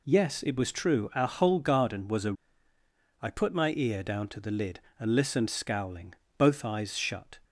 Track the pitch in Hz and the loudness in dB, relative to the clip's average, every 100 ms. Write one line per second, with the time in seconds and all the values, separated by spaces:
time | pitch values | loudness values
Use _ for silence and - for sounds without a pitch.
0 | - 180 170 - - 131 123 - 180 131 | 4 4 4 -2 -4 0 -2 0 2 2
1 | 104 131 123 - 180 185 143 135 120 104 | 0 -2 -4 2 4 4 4 2 2 -2
2 | 101 110 104 98 _ _ _ _ _ _ | -2 -2 0 -4 _ _ _ _ _ _
3 | _ _ - - 208 175 156 156 123 101 | _ _ -10 -2 -2 2 0 0 -2 -2
4 | 95 104 104 - 107 104 98 90 _ _ | -4 -4 -4 -8 -6 -4 -4 -8 _ _
5 | 110 120 139 131 110 - - 104 95 90 | 2 2 2 0 -2 -4 -4 -4 -4 -10
6 | 92 - _ _ 143 143 117 107 104 - | -14 -20 _ _ 4 4 -4 -4 -4 -4
7 | - 95 - - _ | -6 -6 -12 -20 _